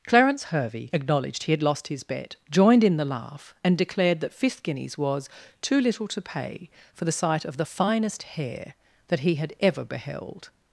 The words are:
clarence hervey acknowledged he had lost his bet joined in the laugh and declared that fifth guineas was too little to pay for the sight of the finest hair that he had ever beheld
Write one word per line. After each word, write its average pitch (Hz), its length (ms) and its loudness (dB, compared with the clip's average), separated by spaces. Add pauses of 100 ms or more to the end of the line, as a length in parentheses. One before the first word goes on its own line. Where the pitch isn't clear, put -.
clarence 262 380 4
hervey 120 460 -4
acknowledged 139 520 -2
he - 80 -2
had 151 120 2
lost 147 240 -2
his 139 160 -8
bet 131 320 -10 (140)
joined 214 340 8
in 185 140 4
the 151 80 -2
laugh 135 480 -10 (100)
and 180 140 4
declared 175 440 2
that 143 120 -4
fifth - 300 -2
guineas 135 340 -6
was 139 320 -2 (320)
too 277 180 2
little 226 280 0
to - 140 -8
pay - 480 -10 (240)
for - 120 -6
the 165 60 0
sight 160 340 0
of 139 120 -8
the 156 80 -2
finest 214 600 -4
hair - 520 -10 (340)
that 165 120 0
he 170 140 2
had 156 260 -6
ever 175 220 2
beheld - 680 -10 (220)